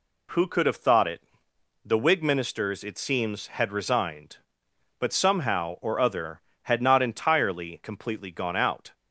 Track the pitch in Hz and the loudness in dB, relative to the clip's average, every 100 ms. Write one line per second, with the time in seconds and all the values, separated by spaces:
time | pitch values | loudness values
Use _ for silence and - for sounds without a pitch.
0 | _ _ _ - 180 - 147 - 135 117 | _ _ _ -2 0 2 2 2 4 6
1 | 90 85 _ _ _ _ _ _ 107 110 | 4 -4 _ _ _ _ _ _ -2 2
2 | 135 190 156 139 120 - 101 98 104 - | 4 2 2 0 -2 -4 -4 -4 -8 -10
3 | - 131 110 104 - - 113 101 95 123 | -4 -2 -2 -4 -10 -4 -2 -2 0 0
4 | 90 76 76 - _ _ _ _ _ _ | 0 -8 -20 -20 _ _ _ _ _ _
5 | 123 - 185 202 123 95 85 87 117 110 | -4 0 2 2 0 -2 -2 -6 -4 0
6 | 123 98 80 80 _ _ - 117 127 131 | 0 0 -8 -12 _ _ -2 0 4 4
7 | 127 - - 160 110 87 87 82 - 104 | 2 -2 0 2 0 -2 -8 -12 -12 -8
8 | - 110 95 85 90 92 120 73 - _ | -8 -8 -10 -6 -4 0 0 -2 -14 _
9 | _ | _